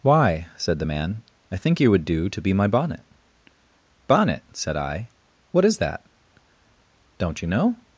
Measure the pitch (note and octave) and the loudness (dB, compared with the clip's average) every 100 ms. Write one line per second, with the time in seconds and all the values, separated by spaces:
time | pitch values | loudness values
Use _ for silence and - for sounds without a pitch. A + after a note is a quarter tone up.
0 | C3+ D#3 B2 D#2+ E2+ - - D#2 D#2 D2+ | 4 4 4 0 -6 -8 -4 -2 -2 -2
1 | D#2+ A2 _ _ _ F#2+ D#3 E3+ C3 G2 | -4 -6 _ _ _ -4 -2 2 4 4
2 | D#2 E2 F2+ - F2+ F#2+ G2+ A#2 D#3+ F2+ | 2 -2 -2 -4 -2 0 2 0 -2 -8
3 | _ _ _ _ _ _ _ _ _ _ | _ _ _ _ _ _ _ _ _ _
4 | - D3+ F#3 C#2 _ - - D2 C#2 D2+ | 2 2 4 -2 _ -10 -6 -4 -4 -6
5 | A#2 _ _ _ _ E3+ G3+ G#3+ D2+ E2 | -10 _ _ _ _ 2 2 0 -4 -6
6 | _ _ _ _ _ _ _ _ _ _ | _ _ _ _ _ _ _ _ _ _
7 | _ _ F2+ D#2+ E2+ G#2 A3 A#3 _ | _ _ -6 -4 -2 0 0 -4 _